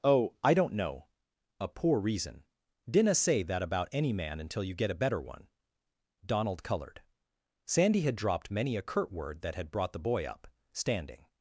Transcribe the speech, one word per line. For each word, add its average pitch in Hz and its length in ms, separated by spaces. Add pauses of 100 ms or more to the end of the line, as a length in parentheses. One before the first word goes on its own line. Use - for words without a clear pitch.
"Oh, 135 400
I 139 100
don't 180 200
know." 80 340 (520)
"A 95 80
poor 156 320
reason. 95 440 (460)
Dinna 202 260
say 127 280
that 90 200
about 90 280
any 139 220
man 78 260
until 80 240
you 95 120
get 101 160
a 87 40
better 113 240
one." - 280 (760)
Donald 107 380
colored. - 380 (640)
Sandy 202 360
had 139 140
dropped 101 360
many 117 240
a 98 60
curt - 300
word 78 300
that 80 140
had 82 160
brought 95 220
the - 60
boy 92 260
up, - 220 (260)
standing. - 540 (140)